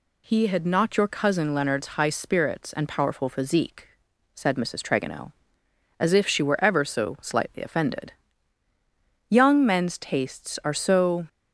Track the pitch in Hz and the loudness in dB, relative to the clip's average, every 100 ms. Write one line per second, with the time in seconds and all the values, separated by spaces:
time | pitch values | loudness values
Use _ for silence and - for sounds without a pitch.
0 | _ _ - 220 220 180 170 185 220 - | _ _ -2 0 2 0 0 0 2 0
1 | 208 - 208 185 151 143 143 139 - - | 0 2 0 2 0 0 0 -2 -4 0
2 | 151 151 - 185 143 - - - 147 - | 0 -2 -2 0 0 -4 -10 -6 -6 -2
3 | 143 - 131 - 135 170 - - - _ | -2 -2 -6 -4 0 0 0 -8 -20 _
4 | _ _ _ - 143 131 117 - - 110 | _ _ _ -4 -2 -2 -4 -8 -2 -2
5 | - 78 - _ _ _ _ _ _ _ | -2 -10 -14 _ _ _ _ _ _ _
6 | 165 196 202 - 143 147 208 190 147 - | 2 4 2 0 0 2 2 2 -2 -2
7 | 107 - - - - - - 165 151 - | -4 -6 -2 -2 -2 -8 -6 -2 -2 -4
8 | - - _ _ _ _ _ _ _ _ | -12 -20 _ _ _ _ _ _ _ _
9 | _ _ _ 220 269 285 254 185 175 - | _ _ _ 4 6 6 4 2 0 -6
10 | - 139 135 - - - 151 143 - 190 | -4 -4 -4 -8 -12 -6 -6 -4 2 2
11 | 180 175 165 _ _ | 2 -2 -6 _ _